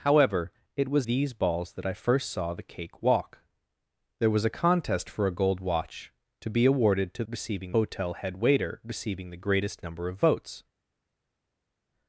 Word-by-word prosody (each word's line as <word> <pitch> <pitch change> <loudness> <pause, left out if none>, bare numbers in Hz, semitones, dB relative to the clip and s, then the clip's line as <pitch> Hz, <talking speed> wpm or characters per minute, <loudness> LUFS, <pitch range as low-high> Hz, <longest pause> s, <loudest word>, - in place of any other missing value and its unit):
However, 130 - +4 0.2
it 140 -1 0
was 140 -3 +2
these 130 +3 0
balls 90 -5 -1
that - - -10
I 95 -1 -1
first 125 +5 +1
saw 85 -3 -3
the - - -10
cake 85 -1 -12
walk. - - +2 0.8
There 110 -1 +4
was 110 0 +2
a 110 - -1
contest 170 - +2
for 105 -2 0
a 95 - -1
gold 95 0 +1
watch, 90 -3 -4 0.3
to 110 - -5
be 120 +2 +3
awarded 105 -9 +4
to 120 -1 -3
receiving 100 -5 -6
hotel 95 -5 0
head 95 -1 -6
waiter 130 +7 +2
receiving 100 -5 -6
the 90 +3 -14
greatest 100 0 0
number 85 +1 -6
of 95 +2 -9
votes. - - +2
100 Hz, 170 wpm, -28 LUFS, 90-120 Hz, 0.8 s, However